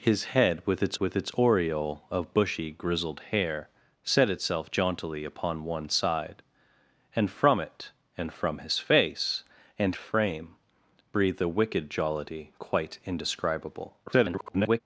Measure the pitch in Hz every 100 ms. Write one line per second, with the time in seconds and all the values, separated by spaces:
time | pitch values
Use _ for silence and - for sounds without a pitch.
0 | - 104 - 131 104 80 - 92 95 -
1 | 95 98 - - 123 101 85 78 76 76
2 | _ 92 82 107 101 - 80 78 87 85
3 | 82 73 - 107 85 76 - _ _ _
4 | - - 120 87 - 85 78 - 92 87
5 | 85 76 76 - 87 80 78 82 78 -
6 | 92 80 80 - _ _ _ _ _ _
7 | _ - 101 - 147 113 78 _ - _
8 | _ - 82 - 87 78 - - - 151
9 | 82 - - - - - _ - 98 -
10 | - 110 107 80 82 - _ _ _ _
11 | _ 107 95 87 87 87 110 90 76 -
12 | 78 76 73 78 76 _ - 92 82 -
13 | - 87 80 - 85 80 78 - - _
14 | - 131 101 90 - 95 107 117